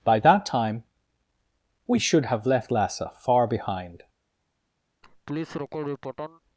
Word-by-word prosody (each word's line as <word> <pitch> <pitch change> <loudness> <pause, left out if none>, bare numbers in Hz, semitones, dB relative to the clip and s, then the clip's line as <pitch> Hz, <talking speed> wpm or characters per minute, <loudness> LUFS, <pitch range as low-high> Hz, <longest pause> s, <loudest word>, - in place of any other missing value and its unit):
By 110 -1 +5
that 205 - +7
time 115 - -2 1.0
we 245 -1 +3
should 165 -10 +3
have 120 -2 -3
left 130 -3 +1
Lassa - - -1
far 125 -2 +3
behind. 90 -6 -6
120 Hz, 90 wpm, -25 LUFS, 110-130 Hz, 1.0 s, that